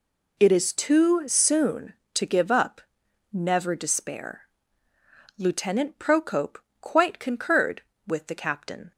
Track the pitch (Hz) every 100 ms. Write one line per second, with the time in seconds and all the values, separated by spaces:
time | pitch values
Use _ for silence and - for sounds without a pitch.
0 | _ _ _ _ 202 185 - - - 302
1 | 330 349 277 - - 302 254 78 - _
2 | _ - 196 180 175 247 - - _ _
3 | _ _ _ 190 175 180 175 170 156 -
4 | - - - - _ _ _ _ _ _
5 | _ - - - 185 175 190 202 294 _
6 | - 311 311 147 147 - _ _ - 311
7 | 349 - - 240 - 330 - - _ _
8 | - 156 - 160 160 147 - - 175